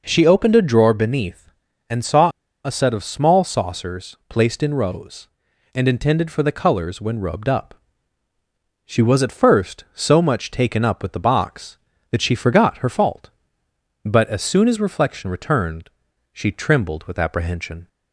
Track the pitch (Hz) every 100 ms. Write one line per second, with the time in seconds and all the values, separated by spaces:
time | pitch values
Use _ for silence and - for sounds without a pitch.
0 | - - 160 190 233 226 170 113 110 104
1 | 110 135 90 - _ _ _ _ _ 120
2 | - 147 170 - _ _ 135 - 131 110
3 | - - 151 190 175 - 92 - 90 90
4 | - - _ 113 113 - 147 143 95 87
5 | - - - _ _ _ _ 127 127 123
6 | 143 156 165 - 147 - 185 107 82 98
7 | 104 113 92 101 113 127 - - _ _
8 | _ _ _ _ _ _ _ _ _ -
9 | 113 131 131 - 254 120 90 - _ -
10 | - 156 170 117 - - 123 110 113 -
11 | 95 85 117 123 90 - - _ _ _
12 | _ 113 - 123 123 175 233 - 123 -
13 | 170 - - _ _ _ _ _ _ _
14 | 107 113 110 104 - 185 233 220 208 -
15 | 143 - 92 90 - 147 85 82 - _
16 | _ _ _ - 107 - - 147 90 78
17 | - 90 82 - 85 87 - 82 85 _
18 | _